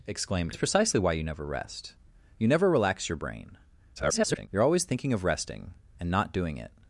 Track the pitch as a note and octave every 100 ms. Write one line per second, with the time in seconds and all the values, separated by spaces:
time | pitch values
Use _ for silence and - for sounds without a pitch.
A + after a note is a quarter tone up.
0 | - G2+ - F#2 E2+ - - F#3+ A3 A#2
1 | F2+ E2 D#2+ D2+ D2 C2+ - - - -
2 | - - - - A2+ D#3+ G3 D3+ G2 F#2+
3 | - D#2 C#2+ A1+ G1+ - - - - -
4 | - - G#3+ - - G2 C3 F3 - B2+
5 | C#3 A2 F2+ D2+ - G#1+ G1+ - - -
6 | E2+ F2+ - F#2+ E2+ C2 G1+ -